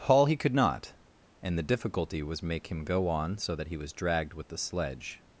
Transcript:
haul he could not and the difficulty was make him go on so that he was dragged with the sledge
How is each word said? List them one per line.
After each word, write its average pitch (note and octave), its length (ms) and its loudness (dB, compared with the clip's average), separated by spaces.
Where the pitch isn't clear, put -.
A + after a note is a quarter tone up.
haul C3+ 200 8
he D3+ 100 4
could C3+ 200 0
not F2+ 380 2
and F2 160 2
the D#2+ 40 -2
difficulty F2+ 600 0
was D#2 180 -4
make E2 300 -4
him D#2 120 -4
go F2+ 240 2
on E2 300 0
so F2+ 180 -4
that D#2 120 -6
he E2 100 -6
was D2+ 160 -8
dragged E2 400 0
with D2+ 140 -10
the E2 100 -10
sledge C#2 640 -6